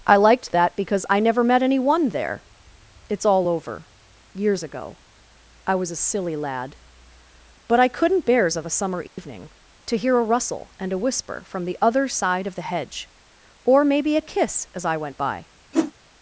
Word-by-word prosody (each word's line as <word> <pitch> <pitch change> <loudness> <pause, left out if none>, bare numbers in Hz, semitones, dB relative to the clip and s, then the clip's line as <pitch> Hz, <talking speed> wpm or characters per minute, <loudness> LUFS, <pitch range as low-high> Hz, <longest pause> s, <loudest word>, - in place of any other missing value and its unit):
I 205 - +8
liked 215 +5 +5
that 175 0 +3
because 200 -1 -2
I 200 +1 +4
never 230 +2 +3
met 250 +1 +4
any 265 +1 +3
one 290 +2 +2
there. - - -5 0.6
It's 210 0 -3
all 190 -3 +4
over, 165 -3 -4 0.5
years 200 -2 -1
ago. 155 - -12 0.7
I 190 - +1
was 185 -2 -3
a - - -8
silly 175 -1 -1
lad; 135 -4 -7 0.9
but 235 +1 +4
I 250 - +7
couldn't 335 +7 +1
bears 235 -9 +3
of 165 -1 -6
a - - -8
summer 185 +1 -1
evening - - -15 0.4
to 235 - 0
hear 250 +2 +2
a 240 - +3
rustle 235 +2 -2
and 190 -1 -5
a - - -1
whisper 255 +6 -3
from 190 -2 -7
the 180 0 -6
other 265 +5 +3
side 190 -5 -1
of 190 - -8
the - - -8
hedge, - - -7 0.6
or 270 +3 +7
maybe 290 +1 +2
a 310 - +3
kiss 335 +2 -2
as 185 0 -8
I 160 -1 0
went 150 -3 -9
by. - - -4
205 Hz, 185 wpm, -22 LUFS, 180-250 Hz, 0.9 s, I